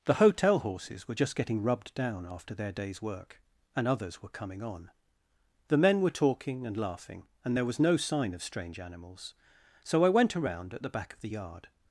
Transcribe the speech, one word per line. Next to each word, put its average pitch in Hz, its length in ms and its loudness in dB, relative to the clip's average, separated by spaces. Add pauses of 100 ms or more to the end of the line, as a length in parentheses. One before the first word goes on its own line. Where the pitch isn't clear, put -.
The - 100 4
hotel 202 440 6
horses 95 480 -6
were 117 80 -4
just 131 220 0
getting 110 260 0
rubbed 120 320 0
down 110 320 -4
after 90 280 -10
their 101 180 -6
day's 98 300 -8
work, 98 400 -10 (340)
and 120 100 -2
others 107 360 -4
were 95 80 -16
coming 98 320 -10
on. 90 280 -10 (800)
The 147 100 4
men 196 220 6
were 185 100 2
talking 131 560 0
and 107 120 -6
laughing, 95 480 -6 (180)
and 123 120 0
there 123 120 2
was 120 140 -4
no 165 160 6
sign 139 380 -2
of 90 80 -10
strange 85 360 -8
animals, 87 560 -14 (500)
so 165 200 4
I 185 40 8
went 220 280 4
around 92 360 -4
at - 100 -10
the 135 80 -6
back - 240 -6
of - 60 -20
the 110 100 -10
yard. 92 400 -10 (220)